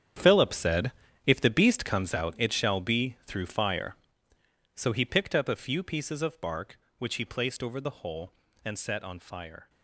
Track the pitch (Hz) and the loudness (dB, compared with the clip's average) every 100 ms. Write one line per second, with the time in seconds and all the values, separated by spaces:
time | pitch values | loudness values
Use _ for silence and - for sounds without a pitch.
0 | _ - 180 202 135 - 85 85 127 - | _ 6 8 8 4 2 0 2 0 -6
1 | _ _ - 131 120 113 226 226 - 98 | _ _ 2 4 4 6 4 4 -2 -2
2 | 92 92 85 - 113 - 110 95 92 117 | -2 -2 -4 -2 -2 0 0 0 0 -2
3 | 127 - - 101 90 - 104 87 53 - | -2 -8 -10 -6 -4 -2 0 -2 -6 -12
4 | _ _ _ _ _ _ _ - 127 113 | _ _ _ _ _ _ _ -4 -2 -2
5 | 123 190 - 156 135 113 - 147 196 156 | 2 0 2 -2 0 -4 -4 -6 -4 -8
6 | - 147 156 - 85 80 101 - _ _ | -6 -6 -6 -4 -6 -6 -8 -18 _ _
7 | 120 - 113 - 123 - 123 131 139 - | -6 -6 -6 -4 -4 -4 -8 -6 -8 -8
8 | 85 80 87 _ _ _ 110 104 - 104 | -10 -8 -10 _ _ _ -8 -8 -6 -6
9 | 95 87 - 90 82 80 - _ | -8 -14 -12 -12 -12 -16 -20 _